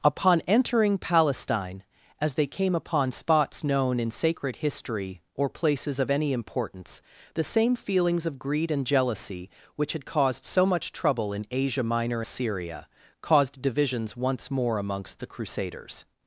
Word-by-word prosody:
Upon 165 +4 +5
entering 220 -1 +4
Palestine, 115 - +1 0.4
as 150 -1 0
they 145 +1 +1
came 190 +6 0
upon 150 -5 0
spots 155 +3 +1
known 135 -3 +2
in 115 -1 -1
sacred 140 0 -1
history 100 - -4
or 140 +1 +1
places 145 -2 -1
of 135 - +1
any 140 0 +2
importance, 95 -5 -5 0.3
the 160 - 0
same 230 +6 +3
feelings 175 -6 +1
of 140 -5 -3
greed 150 +4 -1
and 140 -4 -1
jealousy 110 -9 0 0.3
which 150 0 -1
had 155 -5 -6
caused 135 -5 +1
so 185 0 +3
much 180 -3 0
trouble 115 - 0
in 105 +1 -5
Asia 130 0 0
Minor 115 0 0
Syria 100 -9 -5 0.4
caused 140 -4 +3
divisions 125 -5 0
once 130 +1 -2
more 120 -5 0
amongst 100 -1 -5
the - - -6
crusaders. - - -7
135 Hz, 150 wpm, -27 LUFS, 115-160 Hz, 0.4 s, Upon